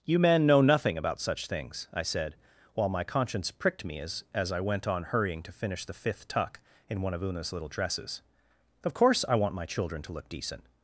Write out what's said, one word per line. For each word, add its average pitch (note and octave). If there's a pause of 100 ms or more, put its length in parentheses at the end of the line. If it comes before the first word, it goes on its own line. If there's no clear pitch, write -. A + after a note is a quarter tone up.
"You E3
men E3+
know C#3+
nothing C3+
about D#2+
such -
things," -
I E2+
said, D#2+ (380)
while G#2
my F2+
conscience A2
pricked -
me D2+
as E2 (100)
as F#2
I F2+
went G2
on F2+
hurrying F2+
to -
finish F#2
the F#2+
fifth -
tuck - (300)
in G2
one F#2+
of E2+
Una's F2+
little D#2+
dresses. - (580)
"Of -
course B3
I B2+
want G#2
my F2
children E2
to -
look D2+
decent." - (200)